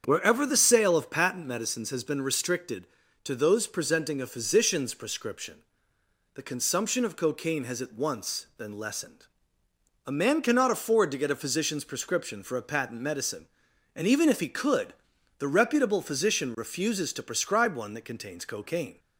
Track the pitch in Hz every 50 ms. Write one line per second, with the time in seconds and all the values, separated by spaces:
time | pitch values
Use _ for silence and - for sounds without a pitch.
0 | - 120 143 175 180 208 233 247 294 262 302 - - - 240 226 214 190 175 156
1 | 127 - - 151 175 185 - 185 160 131 123 117 113 110 - 117 110 - 135 123
2 | 117 - 147 139 135 135 131 - - - 180 175 - - 120 92 90 _ _ _
3 | _ _ _ _ _ - 135 120 143 160 202 233 - - - 185 151 - 160 160
4 | 151 156 147 135 127 - - 123 110 - - 220 233 - 196 156 131 113 - _
5 | 113 107 - - - 110 98 - - - 78 73 _ _ _ _ _ _ _ _
6 | _ _ _ _ _ _ _ - - - 131 123 - - - 180 220 220 - 254
7 | 240 208 165 - 175 156 147 - - 160 165 151 123 123 127 117 127 - 110 107
8 | 139 156 135 107 - - - - - _ _ - 113 107 104 101 107 107 98 -
9 | - - - _ - _ _ _ _ _ _ _ _ _ _ _ _ _ _ _
10 | _ 135 139 147 180 247 302 320 254 240 240 254 262 254 214 - - - 226 226
11 | 196 151 139 131 147 139 143 - - 135 123 156 151 - 156 143 - - 139 123
12 | - - 180 165 - - - 101 92 - 127 123 117 - 147 143 131 113 117 113
13 | 123 147 151 139 127 - - 80 80 _ _ _ _ _ _ _ _ _ _ -
14 | 160 196 262 285 339 302 233 - 170 127 - - - 294 262 139 98 - - _
15 | _ _ _ _ _ _ _ _ 143 139 143 190 240 233 302 302 262 202 208 185
16 | - - 143 127 175 214 - - 156 127 113 113 113 - - 170 190 226 226 190
17 | 165 - - - - - 117 - - - 196 220 240 226 165 123 107 104 107 117
18 | - - 117 110 - 101 90 87 - - 117 107 104 - 160 175 151 92 85 _
19 | _ _ _